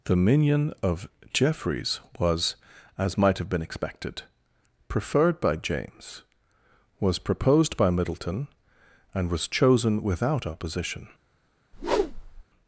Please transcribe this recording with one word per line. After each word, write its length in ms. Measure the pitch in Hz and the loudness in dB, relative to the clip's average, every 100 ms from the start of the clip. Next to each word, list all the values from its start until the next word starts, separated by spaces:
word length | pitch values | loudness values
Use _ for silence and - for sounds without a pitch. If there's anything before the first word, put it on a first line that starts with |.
The 100 | - | 2
minion 580 | 90 92 147 147 147 147 - | 4 4 4 4 2 -2 -2
of 260 | 95 85 101 _ - | -2 -2 -8 _ -8
Jeffreys 680 | - 135 160 87 65 - - - - | 0 0 0 -4 -4 -6 -8 -10 -2
was, 360 | 87 82 - - _ - - - | 0 0 -4 -8 _ -20 -18 -4
as 220 | 95 - | -2 2
might 180 | 98 92 | 2 2
have 120 | 87 | -2
been 120 | 87 | -4
expected, 640 | 80 - 78 - - - - _ _ _ _ _ _ | -4 -8 -8 -8 -10 -10 -18 _ _ _ _ _ _
preferred 540 | 110 - 143 170 165 | -4 0 2 2 2
by 140 | 87 80 | -2 -2
James, 680 | - 73 50 - - - _ _ _ _ _ _ _ _ | -4 -4 -6 -16 -20 -20 _ _ _ _ _ _ _ _
was 180 | 98 87 | 0 0
proposed 580 | - 95 127 151 156 - | -2 2 4 4 2 2
by 140 | 98 | 2
Middleton, 580 | 90 85 80 - 95 143 _ _ _ _ _ _ | 2 -2 -4 -6 -6 -10 _ _ _ _ _ _
and 160 | 98 87 | -4 -2
was 180 | 85 - | -2 -4
chosen 540 | - 131 127 113 107 | 2 4 4 4 0
without 460 | 104 87 123 147 - | -2 -2 0 -2 -4
opposition. 640 | 78 82 87 85 - - _ _ _ _ _ _ - - - 320 - - - - _ | -8 -6 -6 -6 -10 -16 _ _ _ _ _ _ -12 -2 0 0 -6 -14 -20 -20 _